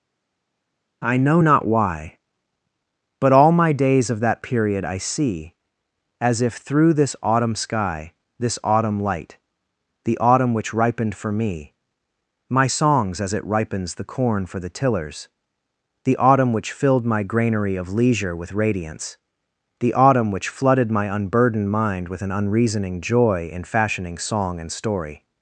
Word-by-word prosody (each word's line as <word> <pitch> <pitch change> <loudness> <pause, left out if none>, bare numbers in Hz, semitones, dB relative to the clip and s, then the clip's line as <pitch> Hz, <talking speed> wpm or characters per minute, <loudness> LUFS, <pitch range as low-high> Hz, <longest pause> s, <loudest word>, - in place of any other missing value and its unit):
I 120 +2 +2
know 145 +6 +4
not 155 -9 +5
why, 95 -8 -1 1.0
but 135 0 +3
all 140 +4 +9
my 170 -2 +4
days 135 -3 +2
of 120 -4 -3
that 115 -2 -1
period 105 -6 -1
I 90 +1 -5
see 95 - -4 0.7
as 120 0 +1
if 120 -4 -1
through 155 +4 +3
this 145 -4 +1
autumn 115 +1 +1
sky, 90 -7 -4 0.3
this 120 -2 -3
autumn 110 -1 +1
light 100 -1 -5 0.7
the 115 0 -1
autumn 125 +1 +4
which 110 0 -4
ripened 115 -1 0
for 105 +3 -7
me 105 -9 -5 0.8
my 130 +1 +3
songs 130 - +1
as 100 -1 -4
it 105 - -4
ripens 100 -4 -3
the 100 - -10
corn 105 -5 -2
for 95 - -9
the 90 0 -9
tillers; 95 - -4 0.8
the 130 -1 +2
autumn 130 -2 +5
which 110 - -3
filled 130 -4 +1
my 110 -2 0
granary 105 -1 -1
of 90 +1 -8
leisure 110 -7 +1
with 85 +4 -10
radiance; 95 -8 -4 0.6
the 120 -1 0
autumn 125 -4 +5
which 95 - -4
flooded 130 -3 +2
my 105 -2 0
unburdened 110 0 +1
mind 100 -5 -2
with 95 +2 -9
an 95 - -5
unreasoning 100 -2 -1
joy 110 -7 +1
in 90 0 -9
fashioning 95 -6 -2
song 95 -6 -3
and 80 -1 -11
story. 90 -10 -6
110 Hz, 150 wpm, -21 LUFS, 95-125 Hz, 1.0 s, all